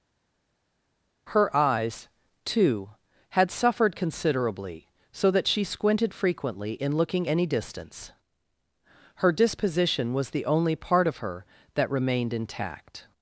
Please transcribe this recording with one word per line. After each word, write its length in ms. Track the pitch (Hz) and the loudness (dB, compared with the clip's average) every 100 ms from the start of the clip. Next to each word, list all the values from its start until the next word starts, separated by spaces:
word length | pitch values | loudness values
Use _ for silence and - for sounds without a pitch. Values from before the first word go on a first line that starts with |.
| _ _ _ _ _ _ _ _ _ _ _ _ - | _ _ _ _ _ _ _ _ _ _ _ _ 0
Her 220 | 214 208 | 2 4
eyes, 540 | 143 147 117 117 - - _ _ _ - | 4 2 2 -2 -6 -18 _ _ _ -4
too, 460 | 233 175 107 98 - _ _ _ | 2 4 2 -4 -16 _ _ _
had 220 | - 185 | 0 0
suffered 460 | - 240 - 220 - | 2 0 2 0 0
considerably, 920 | 165 - 165 131 120 98 95 80 _ _ _ | -6 0 0 2 0 -2 -10 -10 _ _ _
so 220 | - 196 | 0 2
that 160 | 185 - | 2 0
she 160 | 214 | -2
squinted 500 | 196 - 208 214 226 | -4 0 0 2 0
frequently 600 | - 185 170 131 98 104 | 0 -2 0 -6 -4 -6
in 220 | 110 143 151 | -2 -2 0
looking 320 | 170 185 165 | 0 0 0
any 200 | 165 175 | 0 2
distance. 680 | 127 - - 82 - - _ _ _ _ _ _ _ _ - - - | 0 -2 -12 -14 -16 -20 _ _ _ _ _ _ _ _ -20 -20 0
Her 160 | 185 | 2
disposition 800 | 165 226 - 202 160 175 - 120 | 4 0 2 -2 0 0 0 -2
was 180 | 131 131 | -2 -2
the 140 | 147 | -4
only 300 | - 156 165 | 0 2 2
part 320 | 160 - 180 170 | -2 0 2 2
of 120 | - | -2
her 280 | 107 87 - _ _ | -8 -8 -14 _ _
that 160 | - - | -4 -2
remained 420 | 135 131 123 120 | 0 0 0 -2
intact. 760 | 117 113 - 95 71 - - - _ | -4 -6 -6 -8 -8 -16 -20 -20 _